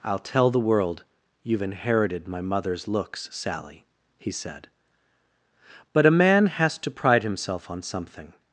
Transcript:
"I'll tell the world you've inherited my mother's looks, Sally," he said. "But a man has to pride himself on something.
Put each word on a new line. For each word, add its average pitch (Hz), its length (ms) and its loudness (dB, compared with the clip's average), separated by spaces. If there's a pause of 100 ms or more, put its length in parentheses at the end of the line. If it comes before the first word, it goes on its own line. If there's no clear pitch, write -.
"I'll 101 160 -2
tell 127 300 2
the 123 100 0
world 104 440 0 (400)
you've 113 180 -2
inherited 98 640 -2
my 90 140 -6
mother's 95 460 -4
looks, 101 440 -6
Sally," 78 540 -10 (320)
he - 140 -6
said. - 380 -12 (1200)
"But 151 140 6
a 156 40 10
man 190 360 6
has 160 320 -2
to - 120 -6
pride 120 320 2
himself 98 460 -6
on 90 140 -8
something. 87 500 -10 (200)